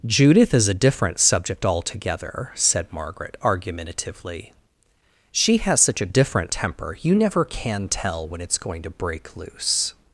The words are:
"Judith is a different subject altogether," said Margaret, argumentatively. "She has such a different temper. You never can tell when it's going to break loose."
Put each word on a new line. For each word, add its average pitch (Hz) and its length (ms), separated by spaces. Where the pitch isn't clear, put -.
"Judith 143 500
is 110 120
a 101 60
different 92 460
subject - 440
altogether," 92 920
said - 360
Margaret, - 520
argumentatively. 87 1120
"She - 260
has 190 220
such - 220
a 101 60
different 107 460
temper. - 540
You 165 120
never 196 300
can 101 460
tell 82 360
when 85 140
it's 85 160
going 82 240
to 80 100
break 82 460
loose." - 580